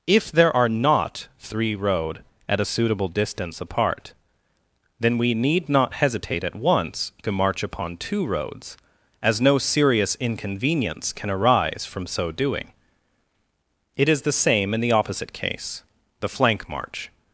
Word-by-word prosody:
If 205 +4 +4
there 165 -1 +6
are 125 -1 +5
not 125 +7 +1
three 110 0 -3
road 95 -6 -2 0.3
at 100 0 +1
a - - +2
suitable 110 -3 0
distance 90 -2 -4
apart, - - -2 0.9
then 115 +1 +2
we 120 0 +2
need 150 +9 +1
not 135 -3 +3
hesitate 135 -7 -1
at - - -4
once - - 0
to 110 - -3
march 95 0 0
upon 85 0 -6
two 200 - -3
roads, - - -6 0.5
as 110 0 +2
no 140 +2 +6
serious 125 -6 +3
inconvenience 115 +2 -2
can 105 - -7
arise 115 +6 +2
from 95 -2 -8
so 85 -1 -3
doing. 80 - -3 1.2
It 140 +3 +3
is 155 -3 +4
the 150 - 0
same 100 -6 +3
in 110 - 0
the 120 0 +2
opposite 110 -1 0
case, - - -5 0.4
the - - -2
flank - - +1
march. - - -8
115 Hz, 150 wpm, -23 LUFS, 100-140 Hz, 1.2 s, there